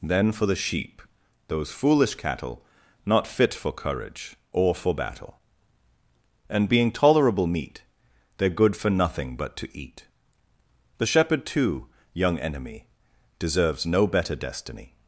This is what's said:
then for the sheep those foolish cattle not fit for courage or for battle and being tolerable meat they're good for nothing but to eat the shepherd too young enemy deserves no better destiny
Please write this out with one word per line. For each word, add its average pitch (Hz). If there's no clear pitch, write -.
then 92
for 110
the 95
sheep -
those 78
foolish 143
cattle 64
not 104
fit -
for -
courage -
or 90
for 87
battle -
and 104
being 117
tolerable 135
meat 85
they're 92
good 107
for -
nothing 82
but 69
to -
eat -
the 117
shepherd 156
too 92
young 87
enemy 65
deserves 82
no 90
better 82
destiny 64